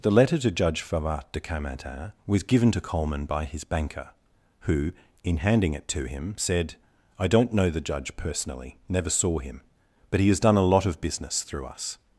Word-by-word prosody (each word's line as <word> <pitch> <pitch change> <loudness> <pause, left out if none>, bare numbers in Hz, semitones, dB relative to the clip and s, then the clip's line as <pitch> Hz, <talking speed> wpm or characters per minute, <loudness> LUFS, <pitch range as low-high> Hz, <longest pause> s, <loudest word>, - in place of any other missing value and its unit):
The 105 - +3
letter 130 +10 +6
to 125 -5 +2
Judge 85 -6 +1
Favart 80 -3 -4
de - - -5
Caumartin 70 +4 -8
was 100 -1 +2
given 120 +4 +5
to 95 -3 -2
Coleman 75 -3 -3
by 75 +1 -2
his 75 +1 -9
banker, 80 -3 -5 0.5
who 75 +2 -1 0.3
in 85 -1 0
handing 100 -4 +3
it - - -12
to - - -2
him 70 +10 -8
said: 85 -7 0 0.5
"I 95 - +2
don't 115 +3 +5
know 95 -4 +4
the 80 -1 -3
Judge - - -6
personally, 65 -1 -6
never 90 -1 -1
saw 85 -4 +3
him; 70 -4 -11 0.5
but 105 - +1
he 100 - +5
has 100 - +5
done 110 -3 +6
a 100 - +6
lot 95 +1 +5
of 85 -5 -2
business - - -2
through - - -9
us. - - -7
85 Hz, 195 wpm, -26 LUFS, 75-100 Hz, 0.5 s, letter